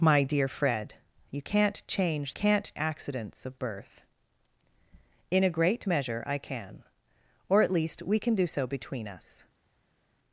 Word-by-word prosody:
"My 150 -3 +7
dear 140 0 +1
Fred, 125 -6 -1 0.3
you 145 +1 -6
can't 210 +3 +3
change 155 -7 0
can't 210 -1 +3
accidents 145 -7 -4
of 130 0 -10
birth." 110 -6 -7 1.3
"In 190 +2 +4
a 190 - +5
great 180 +5 +1
measure 130 -9 0
I 140 0 -1
can; 120 -8 -9 0.6
or 205 +3 +7
at - - +2
least 165 -3 0
we 215 +3 +2
can 235 +1 +1
do 185 -2 +3
so 140 -5 -1
between 120 -3 -6
us. 95 -4 -8
145 Hz, 145 wpm, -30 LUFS, 130-185 Hz, 1.3 s, My